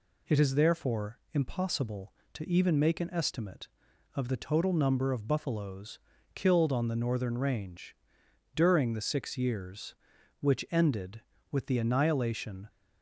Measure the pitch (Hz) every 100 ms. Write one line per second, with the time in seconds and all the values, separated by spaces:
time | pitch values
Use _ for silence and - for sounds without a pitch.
0 | _ _ _ 147 143 135 160 165 135 113
1 | 104 - _ 143 131 - 185 - 113 104
2 | 95 _ _ - - 175 185 147 151 160
3 | 175 175 - - 101 - - _ _ _
4 | _ - 123 127 - 156 185 175 139 131
5 | 135 123 107 151 - 110 101 95 104 -
6 | _ _ _ - 185 175 160 127 117 117
7 | 120 123 123 120 139 120 95 87 - _
8 | _ _ _ _ _ - 175 175 120 113
9 | - 139 - - 127 107 90 98 - _
10 | _ _ _ _ 143 127 - 170 165 113
11 | 92 107 _ _ _ 139 - 123 113 127
12 | 156 147 117 113 117 95 104 _ _ _